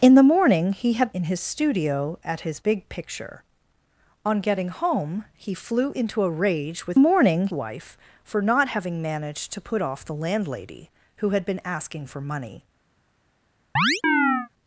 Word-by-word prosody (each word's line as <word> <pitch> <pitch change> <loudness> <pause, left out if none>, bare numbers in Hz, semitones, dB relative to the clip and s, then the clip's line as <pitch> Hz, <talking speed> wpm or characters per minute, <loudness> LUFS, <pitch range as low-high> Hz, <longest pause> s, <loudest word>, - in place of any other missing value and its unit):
In 255 +1 +11
the 270 - +11
morning 270 - +6
he 240 +4 0
had 245 0 0
in 185 - -4
his 175 +1 -2
studio 165 - -1
at 165 0 -4
his 160 -3 -6
big 210 +2 -1
picture. - - -10 0.8
On 210 0 +1
getting 190 -3 -1
home 215 - -2
he 200 - -7
flew 245 +8 -2
into 225 -3 -2
a 185 - +2
rage 165 -2 -2
with 180 - +4
morning 270 - +6
wife - - -8 0.3
for 210 -1 -2
not 250 +6 +3
having 180 -6 -4
managed 150 -2 -6
to 200 - -6
put 220 +4 -4
off 135 -7 -4
the - - -10
landlady, 175 +7 -5 0.3
who 210 - -1
had 200 -2 0
been 190 -1 -3
asking 160 -4 -7
for 140 - -11
money. 140 -7 -9
190 Hz, 155 wpm, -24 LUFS, 160-225 Hz, 0.8 s, In